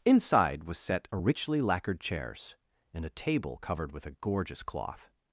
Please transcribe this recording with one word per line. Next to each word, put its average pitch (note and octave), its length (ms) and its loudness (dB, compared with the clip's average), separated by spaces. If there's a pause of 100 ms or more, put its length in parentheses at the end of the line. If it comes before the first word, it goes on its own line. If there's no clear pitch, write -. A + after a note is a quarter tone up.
Inside F#2 600 6
was D#2+ 160 -6
set - 320 -2
a G#2 60 -2
richly C#3+ 460 0
lacquered F#2+ 380 0
chairs B1+ 560 -8 (400)
and D#2+ 100 -4
a D#2+ 60 -6
table G2+ 460 -2
covered D#2 340 -6
with C#2+ 160 -12
a C#2+ 60 -10
gorgeous G2 500 -4
cloth. - 480 -10 (220)